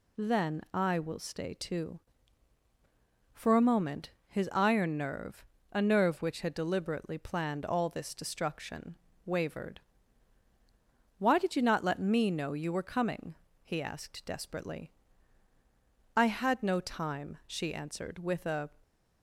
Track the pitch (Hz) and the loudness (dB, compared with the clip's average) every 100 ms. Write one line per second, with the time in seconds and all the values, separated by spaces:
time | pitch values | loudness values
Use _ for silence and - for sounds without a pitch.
0 | _ - 214 226 160 156 - 185 190 175 | _ -6 2 2 2 -2 -4 0 2 2
1 | 156 156 - - 87 - - 175 156 170 | -2 -6 -8 -8 -8 -8 -4 -4 -4 -10
2 | _ _ _ _ _ _ _ _ _ _ | _ _ _ _ _ _ _ _ _ _
3 | _ _ _ - 233 226 240 226 156 151 | _ _ _ -2 4 6 8 4 2 -4
4 | - _ _ 202 185 - 202 226 170 151 | -10 _ _ -2 0 2 4 4 2 0
5 | 139 - - - - _ _ 202 208 214 | -4 -6 -10 -14 -20 _ _ 0 4 6
6 | 180 160 165 - 170 156 160 190 170 151 | 4 2 -4 -2 -6 -2 -2 0 -2 -6
7 | - 156 - 180 156 147 - 175 170 - | -6 -10 -4 -4 -2 -4 -2 0 0 -4
8 | - - - - 160 - - - - 170 | -10 -10 -10 -4 -4 -4 -12 -12 -12 -16
9 | _ _ - 180 156 - - - _ _ | _ _ -2 0 0 -4 -10 -12 _ _
10 | _ _ _ _ _ _ _ _ _ _ | _ _ _ _ _ _ _ _ _ _
11 | _ _ 196 330 359 285 240 220 180 - | _ _ 4 6 4 2 4 4 2 0
12 | 190 233 214 160 143 147 165 175 190 254 | 4 4 4 2 -2 -2 -2 -2 -2 0
13 | 226 - - 156 _ _ _ 165 135 143 | 0 -2 -10 -16 _ _ _ -4 -4 -8
14 | - - - - - - - - 160 _ | -12 -12 -8 -8 -8 -8 -8 -10 -12 _
15 | _ _ _ _ _ _ _ _ _ _ | _ _ _ _ _ _ _ _ _ _
16 | _ - 233 208 262 254 196 185 - - | _ 4 4 4 0 2 0 0 -2 -6
17 | 156 143 151 156 - - 165 - 147 - | -6 -4 -8 -14 -12 -6 -4 -6 -8 -8
18 | - 170 175 175 165 151 147 _ _ _ | -10 -6 -4 -2 -2 -4 -6 _ _ _
19 | _ _ | _ _